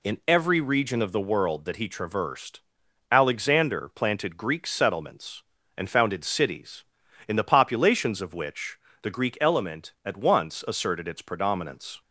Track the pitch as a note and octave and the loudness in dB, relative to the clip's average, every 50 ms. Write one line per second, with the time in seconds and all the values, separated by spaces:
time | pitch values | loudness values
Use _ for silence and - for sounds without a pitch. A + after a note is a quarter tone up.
0 | _ G2+ A2+ - _ - E3+ F3 D#3+ F3 F3 E3 D3 C3 C#3 C#3 C#3 A#2+ B2+ A#2 | _ -4 -6 -2 _ 2 4 4 4 2 2 2 2 2 0 0 0 0 0 0
1 | A2 F#2+ F2+ G#2+ G2 G2 G#2+ G2+ F#2+ E2+ D#2 D2+ D2+ F2+ E2+ G2+ A2+ F2+ - - | 0 0 0 -2 0 2 2 2 2 2 0 -2 -4 -8 -6 -6 -6 -8 -6 -8
2 | F#2 E2+ G2 G2+ F2 D2 B1+ - - - - - _ _ _ _ _ _ _ _ | -8 -4 -2 -4 -4 -4 -6 -10 -14 -18 -20 -20 _ _ _ _ _ _ _ _
3 | _ _ A#2+ C3 C3+ B2+ A#2+ G#2 - C#3 C#3+ D#3+ D#3+ C#3+ G2+ D2+ C2 - _ - | _ _ 6 6 6 6 2 0 2 2 4 4 2 2 -2 -6 -6 -10 _ -2
4 | A#2 G#2+ G#2 F#2+ - F#2+ E2 F2+ G#2+ A#2+ D3+ E3+ - - - - C#3 A2+ F#2 E2 | 0 0 0 -2 -4 -8 -8 -6 -4 -4 -4 -4 -6 -10 0 2 2 2 2 0
5 | D2+ C#2 - - - - - - _ _ _ _ _ _ _ - F#2+ G2+ - B2 | -6 -10 -16 -16 -18 -18 -18 -18 _ _ _ _ _ _ _ -8 -8 2 4 4
6 | A#2 G#2+ G2 E2+ - - - - D3+ G#2+ E2 - - - - - _ _ _ _ | 4 4 0 -4 -6 -6 0 0 0 0 0 -10 -14 -20 -20 -20 _ _ _ _
7 | _ _ _ - - - A2 G#2+ G#2 - D#3 C#3 B2+ - B2 A2+ D3 G3+ B3 - | _ _ _ -20 -8 -2 -2 -2 2 6 6 6 6 4 2 2 2 2 2 2
8 | - A#2+ G#2 F2+ F#2+ F2 - E2+ D2+ D2 - - - - - _ _ _ _ _ | -2 -4 -4 -4 -8 -8 -6 -6 -6 -6 -8 -10 -12 -12 -14 _ _ _ _ _
9 | - A2 F2 B2 B2+ B2 - - D3+ D#3 F3 C#3 G2+ E2+ D#2 E2 - - _ _ | -8 -8 -4 -2 -4 -4 -2 2 2 2 2 2 -2 -4 -8 -10 -14 -20 _ _
10 | _ G2+ F2+ G2 A2+ E3+ G3+ A2+ E2 D#2+ - - - - A2 - - G2+ F2 E2 | _ -10 -8 0 2 4 4 4 2 -2 -8 -8 -8 -6 -6 -4 -2 -2 -2 -2
11 | E2 E2+ E2 - - - F2+ E2+ G2 G2+ G2+ F2+ E2 D2+ C2 A1+ - - - - | -4 -8 -10 -10 -10 -10 -6 -2 0 0 0 -2 -4 -10 -12 -14 -16 -16 -16 -16
12 | _ _ | _ _